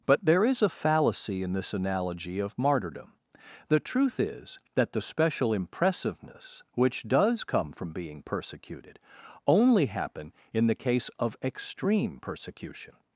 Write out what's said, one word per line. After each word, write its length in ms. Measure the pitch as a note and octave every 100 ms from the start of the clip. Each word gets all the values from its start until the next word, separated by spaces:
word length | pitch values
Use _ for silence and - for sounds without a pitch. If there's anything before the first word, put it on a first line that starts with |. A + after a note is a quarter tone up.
But 200 | - C#3
there 180 | D#3 F3+
is 180 | A#3 C4
a 80 | G3
fallacy 720 | - D#3 D#3 C#3 G2 - F#2+
in 100 | F#2
this 200 | F#2+ F#2
analogy 680 | G2+ F#2+ F#2+ F2+ F2 E2+ F#2+
of 180 | G2+ -
martyrdom. 560 | C#3 C#3 F#2 D2 - _ _ _ - - _
The 120 | D3+
truth 400 | - B3+ C4+ -
is 400 | F2+ B1 - - _
that 180 | - A#2
the 80 | A2
special 520 | - - D#3+ - A#2
impressiveness 1080 | G#2 F2+ - F#3 - A2+ - - - - - _
which 340 | - B2+ - A2
does 360 | C3 G#3 A#3
come 280 | - A2+ D2+
from 180 | - F2
being 300 | E2 E2 D2+
persecuted 760 | - G2 - E2 - D#2 - - _ - - - -
only 400 | F3 B3 A3+ B2+
happen 440 | G2 D2+ D#2+ D#2 _ _
in 140 | A2+ A2+
the 80 |
case 340 | A2 B2+ B2 - -
of 180 | A#2 -
extreme 760 | C3 - - - F3+ G#3+ A2+ C2+
persecution. 760 | - D#2+ - - D2+ - - _ _